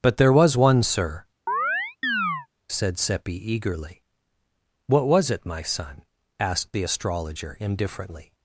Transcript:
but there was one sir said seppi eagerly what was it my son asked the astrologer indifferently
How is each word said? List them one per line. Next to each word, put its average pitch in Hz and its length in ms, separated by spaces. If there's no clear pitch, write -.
but 123 160
there 131 160
was 151 240
one 131 240
sir 82 440
said 92 300
seppi - 360
eagerly 95 680
what 135 180
was 160 240
it 98 160
my 82 160
son 71 400
asked 92 360
the 98 100
astrologer 82 800
indifferently 95 760